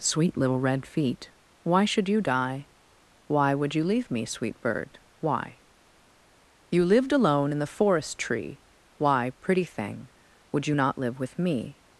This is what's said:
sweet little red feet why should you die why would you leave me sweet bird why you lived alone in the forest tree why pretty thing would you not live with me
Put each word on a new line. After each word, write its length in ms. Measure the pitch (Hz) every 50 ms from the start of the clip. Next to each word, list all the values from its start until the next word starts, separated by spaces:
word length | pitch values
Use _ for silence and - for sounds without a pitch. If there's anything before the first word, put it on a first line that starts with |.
| -
sweet 320 | - - 156 165 180 -
little 240 | - 139 127 131 127
red 240 | 135 131 131 135 -
feet 460 | - - 165 151 120 - - - - _ _ _ _ _ _
why 240 | _ 165 175 185 208
should 240 | 208 - 226 190 190
you 120 | 208 220
die 440 | 185 143 127 131 127 127 131 139 143 _ _ _ _ _ _ _ _ _ _ _ _
why 260 | _ 151 147 143 139 139
would 220 | 143 147 143 147
you 80 | 156 156
leave 260 | 180 214 247 247 -
me 160 | 127 113 110
sweet 340 | - - - - 110 - -
bird 380 | - 120 - - - - - - _ _ _ _
why 400 | - 156 135 - - - - _ _ _ _ _ _ _ _ _ _ _ _ _ _ _ _ _ _ _ _ _ _ _
you 140 | - 170 175
lived 260 | 175 202 254 262 269
alone 400 | 302 277 226 156 143 143 143 143
in 80 | 143 147
the 80 | 147
forest 500 | - - - 214 202 185 156 143 - -
tree 440 | - - - 120 113 80 - 143 - _ _ _ _ _ _ _ _
why 340 | 147 143 139 127 120 127 - _
pretty 240 | - - 185 185 180
thing 440 | - - - 104 101 113 120 139 - _ _ _ _ _ _ _ _
would 160 | - 147 139 151
you 80 | 147
not 240 | 147 135 135 -
live 200 | - 131 120 131
with 220 | 135 131 - - -
me 400 | 175 180 156 113 - - - _ _ _ _